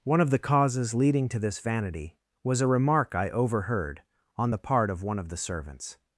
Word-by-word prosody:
One 155 +5 +3
of 170 -6 +4
the 135 - +4
causes 130 -5 +2
leading 135 0 +3
to 115 - -4
this 105 -2 -3
vanity 95 -9 -5 0.2
was 130 +1 0
a 130 - +3
remark 135 +2 +3
I - - -1
overheard 110 - -2 0.4
on 120 +1 0
the 110 - 0
part 110 0 +1
of 95 0 -7
one 105 0 -3
of 85 -4 -8
the 85 - -10
servants. 75 -8 -8
115 Hz, 205 wpm, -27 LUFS, 95-130 Hz, 0.4 s, of